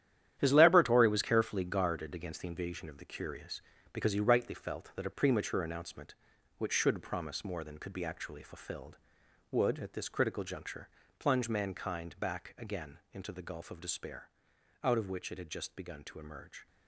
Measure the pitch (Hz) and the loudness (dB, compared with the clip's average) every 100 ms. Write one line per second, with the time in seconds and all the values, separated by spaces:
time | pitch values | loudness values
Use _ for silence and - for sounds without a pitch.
0 | _ _ _ _ 135 143 165 175 147 120 | _ _ _ _ 6 10 10 10 8 8
1 | 113 104 - 113 113 101 90 98 90 82 | 8 6 4 4 4 -2 0 2 2 0
2 | 78 82 80 80 87 85 87 85 80 71 | -4 -6 -6 -6 -6 -4 -4 -4 -10 -12
3 | 73 - 85 69 - - - - - - | -14 -6 -6 -6 -10 -14 -14 -20 -12 -2
4 | 110 101 104 120 113 90 - 76 - - | 0 2 4 4 2 -8 -6 -8 -8 -8
5 | 92 - 143 113 - 98 82 85 85 - | -8 2 4 4 2 -2 -2 -6 -8 -12
6 | 76 - _ _ _ _ 110 - 143 101 | -16 -20 _ _ _ _ -4 2 0 0
7 | - 92 78 - 98 87 76 76 - 90 | -4 -6 -4 -8 -6 -6 -6 -10 -8 -6
8 | 85 - - 76 - - - 78 67 - | -6 -6 -10 -12 -14 -16 -10 -10 -10 -18
9 | _ _ _ _ _ 123 104 151 104 - | _ _ _ _ _ 2 2 2 -6 -6
10 | - - 120 104 95 82 - 80 - _ | -6 0 0 0 -6 -6 -8 -12 -14 _
11 | _ _ 143 127 117 107 98 92 - 87 | _ _ 0 2 2 0 -2 -4 -6 -4
12 | 85 - 95 90 - - 107 98 76 76 | -8 -6 -4 -4 -10 -14 -8 -6 -8 -14
13 | _ 98 95 87 87 82 - 82 87 - | _ -10 -10 -10 -8 -10 -10 -10 -8 -6
14 | 78 69 - _ _ _ _ _ 139 117 | -8 -10 -14 _ _ _ _ _ 0 0
15 | 98 92 - 92 85 87 - - 85 73 | 0 -6 -6 -10 -8 -8 -8 -10 -10 -10
16 | 71 - 78 73 78 - - _ | -12 -12 -12 -12 -14 -18 -20 _